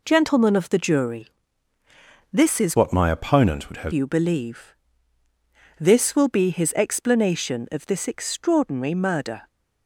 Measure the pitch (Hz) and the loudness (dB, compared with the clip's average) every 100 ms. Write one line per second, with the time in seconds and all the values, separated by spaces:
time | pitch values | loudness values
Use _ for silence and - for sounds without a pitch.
0 | - 320 311 277 220 202 170 190 - 147 | 2 2 4 2 4 2 0 -2 0 0
1 | 123 117 110 _ _ _ _ _ _ _ | 0 -8 -14 _ _ _ _ _ _ _
2 | - _ _ 190 311 - 190 117 107 90 | -20 _ _ 0 0 2 0 2 2 2
3 | 85 80 - 143 107 73 - - - 151 | 2 0 2 4 4 0 -10 -10 -6 -4
4 | 135 165 170 165 117 117 - _ _ _ | -2 -2 0 -2 -6 -14 -20 _ _ _
5 | _ _ _ _ _ _ _ _ 156 240 | _ _ _ _ _ _ _ _ 4 4
6 | - 294 285 208 185 175 165 - 170 - | 4 0 2 2 0 0 -2 -2 -4 -4
7 | 240 240 202 170 - 123 117 151 - 190 | 0 2 2 -2 -4 -6 -6 -10 -6 -6
8 | - - - - - 320 262 135 131 180 | -6 -8 -10 -6 0 0 0 -4 -4 -2
9 | 190 165 117 110 - _ _ _ | -2 -2 -4 -10 -14 _ _ _